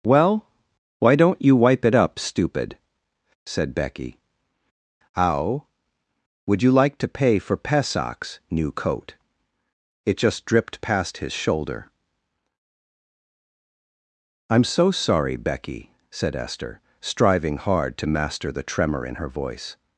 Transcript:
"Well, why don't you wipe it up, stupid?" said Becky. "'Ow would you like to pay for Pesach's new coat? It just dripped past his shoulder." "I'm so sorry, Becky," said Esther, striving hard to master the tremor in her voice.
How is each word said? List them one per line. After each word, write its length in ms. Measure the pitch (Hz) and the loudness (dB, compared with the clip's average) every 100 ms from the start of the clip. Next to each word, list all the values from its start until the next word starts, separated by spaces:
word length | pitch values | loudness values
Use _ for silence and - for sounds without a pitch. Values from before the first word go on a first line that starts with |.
"Well, 440 | 107 143 170 214 _ _ _ _ _ _ | 4 4 4 0 _ _ _ _ _ _
why 160 | 113 | 4
don't 260 | 147 170 - | 6 4 4
you 140 | 135 | 4
wipe 300 | 131 123 131 | 6 6 4
it 80 | 113 | 4
up, 240 | 120 87 - | 4 2 -2
stupid?" 600 | - - 85 67 55 - _ _ _ _ _ _ | -6 -2 -2 -2 -8 -10 _ _ _ _ _ _
said 300 | - - 73 | -8 -4 -4
Becky. 440 | 71 69 - 64 - _ _ _ _ _ _ _ _ _ - | -4 -6 -8 -12 -14 _ _ _ _ _ _ _ _ _ 0
"'Ow 480 | 90 73 82 139 _ _ _ _ _ _ _ _ | 0 0 -4 -6 _ _ _ _ _ _ _ _
would 180 | - 101 | -2 2
you 80 | 123 | 4
like 260 | 131 143 _ | 4 4 _
to 100 | - | -6
pay 300 | - 135 101 | 0 2 2
for 200 | - - | 0 -6
Pesach's 800 | - 147 - - 62 - - - _ | -2 -2 -2 -4 -6 -10 -16 -18 _
new 220 | 80 76 | -4 -4
coat? 440 | - - 65 - - _ _ _ _ _ _ _ _ | -4 -6 -6 -10 -20 _ _ _ _ _ _ _ _
It 120 | - 95 | -4 0
just 280 | 113 - | -2 -2
dripped 360 | - 113 - - | 0 0 0 -12
past 360 | - 101 87 - | -2 -2 -2 -8
his 160 | 69 | -10
shoulder." 580 | - - 78 69 58 - _ _ _ _ _ _ _ _ _ _ _ _ _ _ _ _ _ _ _ _ _ _ _ _ _ _ | -6 -2 -2 -4 -10 -12 _ _ _ _ _ _ _ _ _ _ _ _ _ _ _ _ _ _ _ _ _ _ _ _ _ _
"I'm 140 | 113 | 2
so 260 | 117 - 185 | 4 2 2
sorry, 460 | 185 - 87 67 | 0 0 0 0
Becky," 580 | 64 62 67 - 60 - _ _ | -4 -6 -6 -10 -14 -16 _ _
said 260 | - 85 | -6 -4
Esther, 460 | 67 60 - 60 53 _ _ | -4 -8 -10 -12 -14 _ _
striving 560 | - - 110 92 78 73 | -12 2 4 4 0 -4
hard 400 | - 92 67 64 | -2 0 -2 -6
to 80 | 78 | -4
master 440 | 78 76 - 76 | -2 -4 -6 -8
the 120 | 67 | -8
tremor 420 | - - 80 71 | -6 -2 -2 -2
in 100 | 62 | -8
her 140 | 60 73 | -10 -10
voice. 480 | 71 67 57 - - _ | -8 -8 -10 -16 -20 _